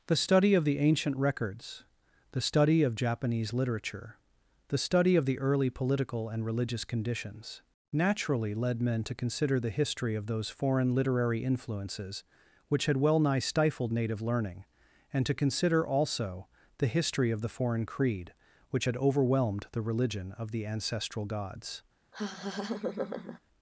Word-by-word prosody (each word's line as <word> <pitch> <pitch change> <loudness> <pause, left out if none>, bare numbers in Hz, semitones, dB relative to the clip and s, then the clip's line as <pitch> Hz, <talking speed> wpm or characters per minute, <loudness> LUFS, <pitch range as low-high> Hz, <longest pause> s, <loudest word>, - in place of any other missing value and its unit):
The 165 - +4
study 190 +5 +6
of 175 -5 +4
the 145 -1 +2
ancient 145 -1 +3
records, 120 -6 -3 0.5
the 130 - -3
study 155 +4 +5
of 130 -7 +2
Japanese 115 -1 -1
literature, 120 -3 -3 0.5
the 140 - 0
study 180 +5 +4
of 160 -6 +4
the 130 -1 +1
early 135 -1 +2
political 130 -3 -2
and 115 0 -4
religious 115 0 -2
conditions, 110 -2 -6 0.3
naturally 150 - +1
led 120 +1 -1
men 115 -2 0
to 125 - -6
consider 130 +3 0
the 120 -1 -2
history 120 -2 -1
of 105 -1 -5
those 110 -1 -3
foreign 130 -2 +1
literary 125 -3 +1
influences 105 -6 -4 0.4
which 145 +2 +1
had 145 -2 +3
well 155 +3 +5
nigh 140 -3 +3
stifled 140 -5 +1
native 115 -2 -1
learning, 110 -5 -2 0.5
and 135 -2 +1
to 145 - +1
consider 160 +4 +2
also 115 -10 -1 0.3
the 140 - +2
history 135 -4 +1
of 110 -1 -2
the 115 - -3
foreign 115 -2 -1
creed 105 -7 -2 0.4
which 130 -2 0
had 125 -1 0
overwhelmed 130 -6 +2
the 115 - -2
religion 110 -4 -2
of 115 0 -7
the 110 -2 -3
ancestral 110 0 -4
gods. 100 -2 -7
125 Hz, 145 wpm, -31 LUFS, 110-140 Hz, 0.5 s, study